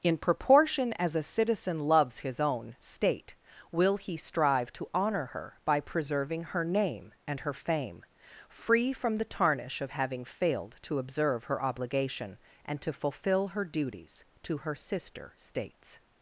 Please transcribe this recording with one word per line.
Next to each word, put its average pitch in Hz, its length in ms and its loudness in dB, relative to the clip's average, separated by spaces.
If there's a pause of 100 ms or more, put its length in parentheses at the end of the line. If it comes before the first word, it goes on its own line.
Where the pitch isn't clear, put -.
In 165 140 4
proportion 262 760 6
as 160 220 -2
a 160 60 2
citizen 208 580 2
loves 147 400 4
his 127 200 -4
own 123 400 -2
State - 560 0 (360)
will 185 260 4
he 170 200 -6
strive 139 560 2
to - 220 -8
honor 190 320 0
her - 380 -10
by 147 160 4
preserving 147 640 -2
her 165 200 -2
name 165 500 0 (120)
and 143 140 -4
her 143 140 -4
fame, 123 520 -4 (420)
free 233 460 0
from 220 220 -2
the 220 80 -2
tarnish 143 580 0
of 135 80 -4
having 131 340 -4
failed 117 580 -2
to 143 180 -2
observe 131 460 0
her 131 140 -2
obligation 127 800 -2 (260)
and 147 180 -6
to 160 100 -2
fulfill 190 560 0
her 196 160 -4
duties 135 600 -4 (200)
to 156 140 -4
her 147 180 -6
sister - 600 -4
States. - 640 -6 (240)